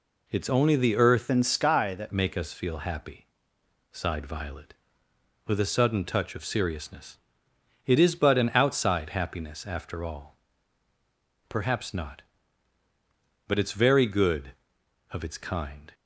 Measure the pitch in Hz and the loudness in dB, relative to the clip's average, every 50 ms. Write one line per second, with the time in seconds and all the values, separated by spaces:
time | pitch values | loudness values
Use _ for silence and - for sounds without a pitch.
0 | _ _ _ _ _ _ - 98 - - 131 127 143 156 151 135 127 120 101 113 | _ _ _ _ _ _ -4 -4 -2 0 2 2 4 4 4 4 2 2 4 6
1 | 120 120 123 117 - - 131 123 123 - - - - 147 160 139 113 98 95 92 | 6 6 6 4 2 0 2 2 2 0 0 0 2 2 2 2 0 -2 -4 -6
2 | 107 - 101 95 95 92 - 90 82 - - - - 87 80 78 - 90 82 76 | -8 -4 0 0 0 0 0 -4 -6 -6 -8 -6 -6 -4 -4 -4 -6 -6 -6 -6
3 | - 76 71 - _ _ _ _ _ _ _ _ _ _ _ _ _ _ - - | -10 -14 -18 -18 _ _ _ _ _ _ _ _ _ _ _ _ _ _ -12 -6
4 | - 87 78 76 71 71 80 76 73 73 69 73 76 _ - _ _ _ _ _ | -4 -4 -4 -4 -6 -8 -8 -8 -8 -10 -12 -14 -18 _ -20 _ _ _ _ _
5 | _ _ _ _ _ _ _ _ _ - 107 98 101 - - - 120 117 110 101 | _ _ _ _ _ _ _ _ _ -4 -2 0 0 0 2 2 2 2 2 -2
6 | 90 - - 104 90 - - - - - - 113 95 85 80 76 - - - - | -2 0 -2 -2 -2 -2 -10 -12 -10 -4 -2 0 0 0 -2 -6 -10 -14 -16 -18
7 | - - - _ _ _ _ _ _ _ _ _ _ _ _ _ _ - 127 135 | -18 -20 -20 _ _ _ _ _ _ _ _ _ _ _ _ _ _ 2 4 6
8 | 170 180 156 - 147 143 135 127 117 117 - 127 135 139 - - - 104 90 82 | 6 4 4 4 4 4 6 4 2 4 4 4 4 4 0 0 0 2 0 0
9 | 78 78 - 95 87 - - 87 80 76 78 - - 101 90 85 - - - 85 | -2 -4 -4 -4 -4 -2 -4 -10 -10 -10 -12 -12 -10 -6 -8 -8 -8 -8 -8 -6
10 | 85 82 78 71 71 76 _ _ _ _ _ _ _ _ _ _ _ _ _ _ | -6 -6 -8 -10 -14 -18 _ _ _ _ _ _ _ _ _ _ _ _ _ _
11 | _ _ _ _ _ _ _ _ _ _ - 110 95 127 127 - - - - 92 | _ _ _ _ _ _ _ _ _ _ -6 -4 -2 -2 -2 -2 -4 -8 -8 -8
12 | 78 71 69 - - _ _ _ _ _ _ _ _ _ _ _ _ _ _ _ | -8 -8 -12 -18 -20 _ _ _ _ _ _ _ _ _ _ _ _ _ _ _
13 | _ _ _ _ _ _ _ _ _ - 123 101 95 - - 101 117 127 135 139 | _ _ _ _ _ _ _ _ _ -2 -2 -2 -2 -2 0 2 4 6 6 4
14 | 127 110 95 101 98 90 80 73 71 - - _ _ _ _ _ _ _ _ _ | 4 2 2 2 2 2 2 -2 -6 -12 -18 _ _ _ _ _ _ _ _ _
15 | _ _ - 90 82 78 - - - - 98 85 76 69 71 73 76 - - _ | _ _ -8 -8 -8 -8 -10 -10 -8 -6 -4 -4 -4 -8 -10 -16 -20 -20 -20 _
16 | _ | _